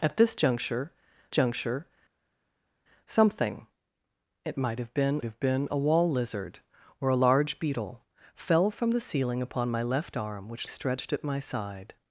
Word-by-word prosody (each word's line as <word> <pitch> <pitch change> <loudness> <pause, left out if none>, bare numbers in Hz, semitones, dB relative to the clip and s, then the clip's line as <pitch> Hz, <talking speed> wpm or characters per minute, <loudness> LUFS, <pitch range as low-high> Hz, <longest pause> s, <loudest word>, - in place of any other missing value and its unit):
At 155 - +1
this 225 0 +7
juncture 125 +4 0 0.4
juncture, 125 +4 0 1.2
something 220 -2 +3 0.8
it - - -5
might 120 -3 -1
have 120 -1 -7
been 140 +1 +1
have 115 -1 -7
been 135 +1 +1
a 145 - -1
wall 160 +4 +4
lizard, 115 - -2 0.4
or 135 - -1
a 130 - +4
large 130 +4 +4
beetle 130 - -4 0.3
fell 170 +5 +3
from 230 +2 0
the 240 - +2
ceiling 130 - -1
upon 120 -1 -2
my 115 0 0
left 130 +6 -2
arm, 105 0 -6
which 115 - -6
stretched 130 -1 -3
at - - -2
my 140 -1 -2
side. 100 -7 -7
130 Hz, 155 wpm, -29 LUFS, 120-150 Hz, 1.2 s, this